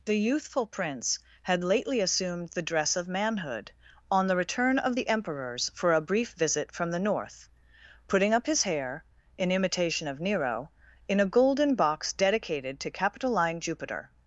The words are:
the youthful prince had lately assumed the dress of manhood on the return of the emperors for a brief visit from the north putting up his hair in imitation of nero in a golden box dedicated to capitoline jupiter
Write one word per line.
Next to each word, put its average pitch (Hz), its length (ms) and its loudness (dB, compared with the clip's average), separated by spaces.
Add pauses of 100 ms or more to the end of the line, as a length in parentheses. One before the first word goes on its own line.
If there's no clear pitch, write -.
the 214 120 0
youthful 240 480 0
prince 151 540 -4 (240)
had 180 200 0
lately 233 360 2
assumed 175 500 -2
the 175 140 -6
dress 156 320 0
of 180 120 -4
manhood 185 640 -4 (380)
on 190 160 4
the 190 100 2
return 247 440 2
of 247 180 0
the - 140 -2
emperors 143 680 -4
for 170 180 4
a 160 60 6
brief 202 360 -2
visit 156 360 -2
from 170 200 -4
the 175 100 -2
north 165 480 -4 (580)
putting 202 260 4
up 240 140 2
his 302 160 0
hair 143 420 -2 (360)
in 180 120 2
imitation 180 560 0
of 139 120 -6
nero 151 500 -2 (380)
in 202 120 2
a 202 60 6
golden 269 480 4
box 156 400 0
dedicated 165 680 0
to 151 100 -6
capitoline 180 680 0
jupiter 147 520 -8 (140)